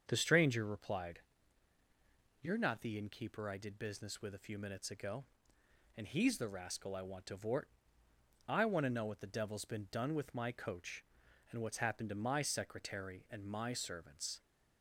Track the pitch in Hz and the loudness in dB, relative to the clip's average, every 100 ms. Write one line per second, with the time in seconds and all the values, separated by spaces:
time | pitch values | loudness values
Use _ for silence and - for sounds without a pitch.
0 | - 117 - 165 156 117 104 104 - 98 | 0 0 8 8 8 4 0 -4 -2 -2
1 | 87 82 - _ _ _ _ _ _ _ | -2 -8 -18 _ _ _ _ _ _ _
2 | _ _ _ _ 151 226 180 113 120 104 | _ _ _ _ -2 2 2 2 -2 -2
3 | 104 - 110 - 104 98 104 101 110 101 | -4 -4 -6 -2 -4 -4 -6 -4 -6 -4
4 | 104 - 107 98 - 101 101 95 - 101 | -8 -6 -6 -8 -6 -4 -4 -4 -6 -4
5 | 101 117 - _ _ _ _ - - - | -4 -4 -8 _ _ _ _ -20 -16 -10
6 | 107 147 262 214 110 95 90 - 101 95 | 0 4 4 4 -2 -4 -6 -4 -2 -4
7 | 95 95 - 95 110 135 - - _ _ | -4 -8 -8 -4 0 0 -2 -20 _ _
8 | _ _ _ _ - 156 226 180 135 120 | _ _ _ _ 0 4 6 6 4 4
9 | 107 104 101 117 107 104 - 110 98 117 | 0 -2 -4 0 0 -2 -4 -4 -2 0
10 | 131 156 135 123 120 123 - 90 - - | 2 0 0 -2 -2 0 -4 -2 -6 -10
11 | - - - - - 117 113 - 117 - | -12 -20 -20 -20 -8 -4 -2 2 2 2
12 | 107 101 113 147 139 - 98 - - 101 | -2 0 2 2 2 0 -2 -6 -6 -6
13 | 95 92 - 107 101 104 120 123 - 87 | -6 -10 -10 -8 -4 -2 0 -2 -2 -6
14 | 78 71 - - _ _ _ _ | -8 -8 -6 -6 _ _ _ _